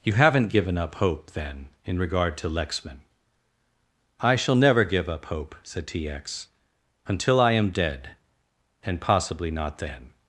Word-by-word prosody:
"You 110 - +1
haven't 140 -1 +6
given 95 -3 +1
up 85 -1 -5
hope, 85 -2 -2
then, 70 -5 -10 0.2
in 90 -1 -4
regard 90 -3 -1
to 90 - -5
Lexman?" 80 -1 -5 1.2
"I 120 +2 +4
shall 130 +1 +2
never 125 -2 +7
give 95 -3 -1
up 80 -2 -7
hope," 75 -3 -8
said - - -10
T. 80 -4 -6
X., 75 -1 -9 0.6
"until 125 +7 +2
I 120 -1 +6
am 110 -3 +3
dead, 75 -9 -3 0.7
and 90 -3 -5
possibly 85 -2 0
not 75 -1 -6
then." 65 -3 -10
90 Hz, 160 wpm, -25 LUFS, 75-110 Hz, 1.2 s, never